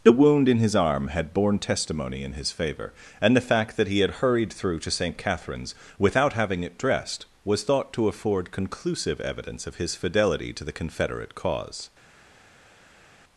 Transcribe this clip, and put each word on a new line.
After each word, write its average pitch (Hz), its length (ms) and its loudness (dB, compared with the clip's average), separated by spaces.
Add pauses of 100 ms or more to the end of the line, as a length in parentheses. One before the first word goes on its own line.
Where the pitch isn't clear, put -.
The 117 140 10
wound 143 320 6
in 123 80 4
his 110 180 2
arm 71 340 2
had 80 240 -4
borne 104 260 2
testimony 69 640 -4
in 67 100 -8
his 69 160 -6
favor, 62 420 -6 (300)
and 123 160 6
the 123 100 0
fact 110 300 2
that 104 100 2
he 98 120 0
had 92 220 2
hurried 120 300 2
through 87 280 -2
to 85 120 -6
Saint 87 280 -4
Catherine's 69 560 -6 (220)
without 123 360 4
having 98 300 -2
it - 140 -10
dressed - 480 -2 (180)
was 104 200 0
thought - 300 0
to 110 140 2
afford 98 440 -2
conclusive 95 680 -4
evidence - 480 -8
of 78 80 -12
his 85 200 -4
fidelity 87 580 0
to - 100 -12
the 71 80 -8
Confederate 62 640 -6
cause. - 540 -6 (1500)